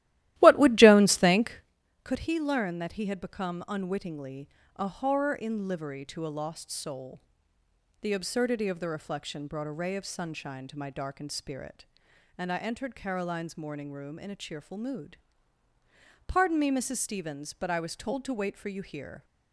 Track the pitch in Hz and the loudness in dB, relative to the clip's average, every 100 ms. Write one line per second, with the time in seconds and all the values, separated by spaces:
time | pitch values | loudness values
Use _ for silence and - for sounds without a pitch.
0 | _ _ _ _ 339 - 277 220 220 208 | _ _ _ _ 10 10 6 12 12 12
1 | 202 - 180 190 233 - _ _ _ _ | 8 6 6 6 2 -6 _ _ _ _
2 | - 262 - 330 285 269 196 170 170 - | -8 -6 -2 -2 0 0 -2 -4 -6 -6
3 | 202 196 185 - 180 175 - 202 185 196 | -6 -6 -8 -6 -6 -6 -6 -6 -4 -4
4 | 185 151 135 135 143 _ _ - 196 - | -6 -8 -10 -12 -14 _ _ -8 -8 -2
5 | 269 277 285 - 220 220 190 180 151 139 | 0 0 0 -2 -4 -4 -4 -6 -6 -10
6 | 139 - 160 147 156 160 - - 165 131 | -12 -8 -6 -6 -8 -10 -10 -8 -8 -10
7 | 131 - _ _ _ _ _ _ _ _ | -12 -18 _ _ _ _ _ _ _ _
8 | 214 202 190 247 240 233 208 175 175 156 | -4 -4 -2 -2 0 0 -2 -4 -6 -6
9 | - 147 - 151 143 156 151 151 175 196 | -6 -8 -6 -10 -8 -6 -6 -6 -6 -6
10 | 190 - 170 151 143 131 135 147 139 135 | -8 -8 -8 -8 -10 -12 -12 -10 -10 -8
11 | 139 - 147 - - 131 - - - _ | -8 -8 -10 -10 -10 -12 -12 -18 -20 _
12 | _ - _ - 180 180 214 233 262 - | _ -20 _ -10 -6 -4 -6 -6 -8 -8
13 | 202 185 175 170 165 - 151 147 143 143 | -6 -4 -4 -6 -8 -10 -10 -8 -10 -10
14 | 139 156 196 202 - 151 - 196 247 240 | -12 -12 -12 -12 -12 -12 -12 -10 -8 -8
15 | 147 - _ _ _ _ _ _ _ _ | -12 -20 _ _ _ _ _ _ _ _
16 | - - - 370 370 320 285 262 - 254 | -20 -18 -4 0 2 2 2 0 -2 -4
17 | - 202 160 143 151 - 180 170 165 - | -4 -4 -6 -8 -12 -8 -4 -4 -4 -8
18 | 262 269 262 226 196 - 208 196 190 147 | -6 -4 -4 -4 -4 -6 -10 -10 -10 -12
19 | 123 139 _ _ _ | -12 -16 _ _ _